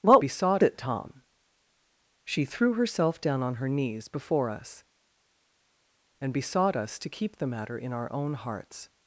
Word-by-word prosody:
"What 250 +7 +11
besought 185 +8 +3
it, - - +6
Tom?" 130 +1 -6 1.0
She 150 - 0
threw 240 - +2
herself 175 -9 +2
down 135 -5 0
on 125 0 -2
her 130 +2 -3
knees 125 -6 -2
before 145 -3 0
us, 105 - -10 1.4
and 135 -1 -3
besought 185 +8 +2
us 105 +1 -4
to - - -7
keep 215 -1 -5
the 145 - -3
matter 120 -2 -5
in 125 +2 -7
our 120 0 -5
own 145 +1 -2
hearts. 115 -6 -9
135 Hz, 160 wpm, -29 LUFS, 120-165 Hz, 1.4 s, What